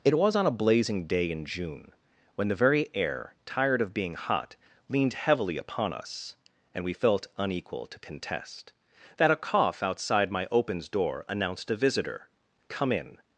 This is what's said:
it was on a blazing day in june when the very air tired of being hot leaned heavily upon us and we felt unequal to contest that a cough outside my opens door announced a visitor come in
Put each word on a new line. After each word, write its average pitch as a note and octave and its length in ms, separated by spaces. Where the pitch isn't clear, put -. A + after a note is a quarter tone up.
it D3 140
was G3 180
on G3+ 120
a D3+ 40
blazing A2 540
day F2 240
in D#2+ 160
june D#2 460
when G#2 120
the G2+ 80
very C3+ 400
air D2 400
tired C3 360
of G2 120
being F#2 220
hot - 400
leaned C3+ 240
heavily A2 440
upon F#2 360
us - 420
and F2+ 100
we F2+ 100
felt G#2 360
unequal F2+ 500
to - 120
contest - 760
that D#3 140
a D3+ 60
cough - 460
outside G2 480
my F#2+ 220
opens G#2+ 360
door D2+ 380
announced F#2+ 420
a A2+ 80
visitor G#2 520
come C3 240
in C2 260